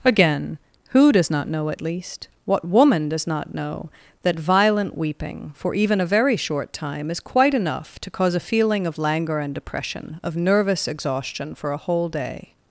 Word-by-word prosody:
Again, 180 - +4 0.3
who 280 +3 +8
does 180 - +4
not 145 -2 -1
know 155 -1 -3
at - - -6
least, 170 +3 -7 0.2
what 195 -4 0
woman 215 - +5
does 160 +1 -3
not 155 -2 -4
know 150 +1 -7 0.3
that 175 -2 +1
violent 200 +5 +3
weeping, 150 -1 -6
for 180 +5 -4
even 210 -1 +2
a - - +1
very 225 +8 +3
short 150 -8 -4
time, 150 0 -6
is 170 - -4
quite 265 +3 +3
enough 175 - -3
to - - -10
cause 185 -1 0
a - - +1
feeling 215 -3 +1
of 160 -1 -7
languor 155 0 -1
and 145 -1 -5
depression, 155 +2 -8
of 170 - -5
nervous 195 +1 +2
exhaustion 140 -1 -5
for 145 - -6
a 145 - -3
whole 170 +1 -2
day? 150 -6 -7
170 Hz, 185 wpm, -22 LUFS, 155-200 Hz, 0.3 s, who